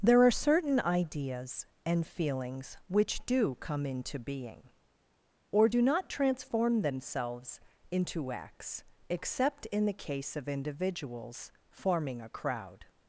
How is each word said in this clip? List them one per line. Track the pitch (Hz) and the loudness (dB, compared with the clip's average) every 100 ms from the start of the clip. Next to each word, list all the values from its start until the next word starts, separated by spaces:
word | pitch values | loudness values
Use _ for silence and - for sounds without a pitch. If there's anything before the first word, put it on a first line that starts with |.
There | 196 240 | 6 8
are | 247 | 8
certain | - - 320 311 269 | 6 2 2 4 2
ideas | 180 180 165 151 135 127 127 - - _ | 2 2 0 -2 -4 -6 -8 -12 -14 _
and | - 170 165 | 0 0 0
feelings | - 151 131 127 131 - - - | -2 0 0 -4 -6 -10 -16 0
which | 196 214 - - | 2 2 0 0
do | 262 185 127 | 2 2 0
come | - 147 | -4 -2
into | 143 131 123 139 | -2 -4 -6 -8
being, | 117 139 120 - 127 _ _ _ _ _ _ _ _ | -6 -6 -8 -12 -20 _ _ _ _ _ _ _ _
or | 208 220 | 4 6
do | 240 | 6
not | 247 320 - | 4 2 -2
transform | - 269 254 - 226 233 233 | 0 2 2 -2 0 2 2
themselves | 160 131 - 139 120 123 127 - - _ - | 0 -2 -4 -4 -4 -6 -12 -16 -20 _ -4
into | 185 180 175 131 | -2 0 -2 -4
acts | 110 78 _ - - - _ - | -6 -8 _ -12 -12 -16 _ -6
except | 175 - - 269 - | -6 -4 0 -2 -2
in | - 208 | -6 0
the | 208 | 0
case | 202 - 139 - 151 | -2 -6 -6 -4 -6
of | 131 | -4
individuals | 139 135 147 185 175 123 120 120 120 - _ _ | -4 -4 -2 -4 -4 -8 -8 -10 -14 -16 _ _
forming | - 190 175 143 120 | -4 0 0 0 -6
a | 110 | -10
crowd. | - 147 120 95 95 - _ | -6 -4 -4 -8 -16 -20 _